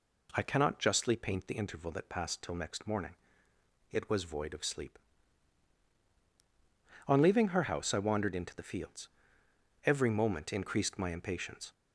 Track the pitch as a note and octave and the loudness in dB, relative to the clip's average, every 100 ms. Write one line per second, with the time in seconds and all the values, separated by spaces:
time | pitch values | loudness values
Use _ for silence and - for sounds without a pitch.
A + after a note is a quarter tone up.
0 | _ _ _ - - C3+ D3 - G#2+ G2 | _ _ _ -4 -2 0 0 2 2 2
1 | - A2+ - G2 - - G2+ D#2 E2 - | 2 0 0 -4 -4 -4 -4 -6 -8 -8
2 | - F#2 E2 - - F2 D#2+ - - G#2+ | -6 -6 -4 -6 -6 -6 -6 -8 -4 -4
3 | D#2 - _ _ _ _ _ _ _ G#2+ | -4 -12 _ _ _ _ _ _ _ -4
4 | - G#2 E2+ D2 D2+ D#2 - - C#2 - | 0 -2 -2 -6 -6 -6 -6 -6 -10 -14
5 | _ _ _ _ _ _ _ _ _ _ | _ _ _ _ _ _ _ _ _ _
6 | _ _ _ _ _ _ _ _ _ - | _ _ _ _ _ _ _ _ _ -14
7 | - C#3 E3 G#3+ G#3+ F3+ B2 D2+ - G#2 | 4 6 8 6 4 2 0 -2 0 0
8 | G#2 G#2 G2+ F2+ F2 - - G2 D2+ - | 2 2 0 -2 -6 -10 -8 -8 -8 -12
9 | - _ _ _ _ _ _ _ - C#3+ | -18 _ _ _ _ _ _ _ 2 4
10 | B2 G#2+ A2 E2 D#2 G2+ - G#2+ F#2+ - | 4 4 2 0 -2 -4 0 0 0 -2
11 | F2+ E2+ - F2+ - - - _ _ | -4 -4 -4 -4 -6 -10 -16 _ _